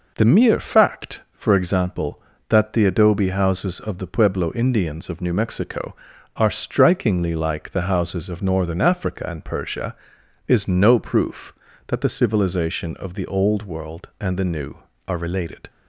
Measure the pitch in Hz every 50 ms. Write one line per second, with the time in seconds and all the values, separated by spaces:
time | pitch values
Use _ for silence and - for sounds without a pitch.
0 | _ _ _ - 113 110 143 208 254 240 185 - - - - 220 202 - - _
1 | - - - - _ _ _ _ - 110 101 95 90 85 101 92 90 90 - -
2 | 80 73 - _ _ _ _ _ _ _ 113 107 107 - - 117 107 98 92 113
3 | 107 107 104 98 101 92 92 98 98 95 95 - - 95 85 - - - 92 92
4 | 95 - - - 110 98 92 95 87 80 - 113 120 131 123 110 90 78 73 80
5 | - - 85 - 90 87 85 95 117 - - - - - - - - - - _
6 | - - - - _ _ _ - 110 107 - - - - - - 131 156 185 -
7 | - 117 92 87 87 85 82 80 80 80 78 78 _ - - 92 87 90 95 90
8 | 87 - - 87 78 - 87 80 98 95 92 95 90 82 82 87 110 170 185 -
9 | - 90 - - - 80 82 82 - - 80 73 - - - - - - - _
10 | _ _ _ _ _ _ _ _ _ - 127 107 - - 92 90 98 110 123 110
11 | - - - 113 85 - - - - - _ _ _ _ _ _ _ - - 120
12 | - 120 - - 127 104 110 104 101 92 90 90 82 82 - - - 82 80 -
13 | - 92 90 101 90 - - 95 98 104 107 104 107 101 82 80 78 78 80 85
14 | - - _ _ 101 92 92 90 95 92 82 78 69 71 78 - _ _ _ _
15 | _ - 90 85 85 85 90 95 87 85 - - - - _ _ _